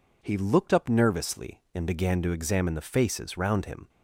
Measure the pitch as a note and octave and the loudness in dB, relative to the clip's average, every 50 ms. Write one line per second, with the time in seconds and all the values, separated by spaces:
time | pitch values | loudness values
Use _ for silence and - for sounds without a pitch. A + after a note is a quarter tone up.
0 | _ _ _ _ _ - G#2 G2 G2 G2+ A#2+ F#3 - - - - - - A#2 A2+ | _ _ _ _ _ -4 -2 -2 0 2 2 2 4 4 0 2 2 2 4 4
1 | A#2 A2+ F#2 E2+ D#2+ - - - - - - _ _ _ _ F2+ E2+ E2 F#2 D#2 | 4 4 4 0 -4 -6 -8 -8 -10 -14 -14 _ _ _ _ -6 -4 -2 -2 0
2 | F#2 F2+ F2+ F2+ E2+ F2 F2 E2 D#2+ D#2+ G#2 F#2+ F2+ E2+ D#2+ D#2 - - - B2+ | 0 0 0 0 0 -2 -2 -2 -2 0 0 0 2 0 -2 -4 -8 -2 0 0
3 | B2+ G#2 - - - - - F2 F#2 G2+ G#2+ G2+ F2 F#2+ - - F2+ _ _ _ | 0 0 -2 -6 -10 -10 -6 -4 0 0 0 0 -2 -4 -10 -12 -14 _ _ _